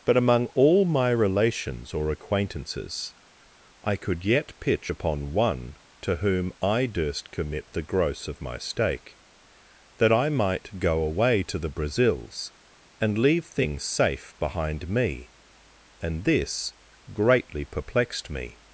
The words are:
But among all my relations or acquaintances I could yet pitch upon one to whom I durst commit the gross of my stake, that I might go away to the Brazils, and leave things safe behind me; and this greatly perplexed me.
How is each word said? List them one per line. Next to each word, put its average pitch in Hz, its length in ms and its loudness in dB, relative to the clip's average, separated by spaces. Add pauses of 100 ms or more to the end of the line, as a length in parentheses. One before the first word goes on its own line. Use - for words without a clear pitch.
But 123 120 4
among 123 300 4
all 165 380 6
my 131 260 2
relations 98 800 2
or 76 160 0
acquaintances 78 1040 -4 (720)
I 104 120 0
could 90 300 -4
yet 123 340 0
pitch - 320 -2
upon 73 420 -2
one 71 440 0 (260)
to 87 160 -2
whom 92 440 0
I 113 240 2
durst 82 460 -4
commit 76 400 -6
the 85 100 -4
gross 80 460 -2
of 73 140 -10
my 60 160 -8
stake, - 600 -4 (800)
that 113 140 4
I 131 180 2
might 98 500 0
go 82 220 2
away 98 420 2
to - 140 -6
the 78 120 -4
Brazils, 76 840 -2 (480)
and 107 180 0
leave 156 280 2
things 76 380 -4
safe - 560 -2
behind 78 480 -2
me; 87 440 -2 (720)
and 85 220 -4
this - 500 -2 (400)
greatly 104 520 2
perplexed - 640 -4
me. 64 320 -10 (120)